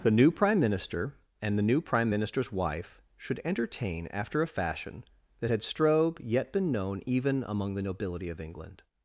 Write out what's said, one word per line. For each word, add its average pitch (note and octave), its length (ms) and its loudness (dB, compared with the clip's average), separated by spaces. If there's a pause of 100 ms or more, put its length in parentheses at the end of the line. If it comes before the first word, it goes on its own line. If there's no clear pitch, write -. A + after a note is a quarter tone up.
The A#2+ 80 4
new A#2+ 220 8
Prime G#3 280 4
Minister G#2 540 0 (300)
and G#2 160 2
the G#2 80 4
new B2+ 120 4
Prime A#2 300 0
Minister's G#2+ 460 -2
wife F2 480 -4 (160)
should - 260 -6
entertain A2 680 -4
after G#2 300 -2
a E3 60 0
fashion F2 600 -6 (340)
that A#2 100 -2
had A2 140 0
strobe D#3 580 2
yet B2 320 -2
been F#3+ 180 0
known G2 360 -2
even B2+ 380 0
among G2+ 320 -2
the G2 120 -2
nobility F#2 400 -4
of E2 140 -8
England. E2 400 -12 (220)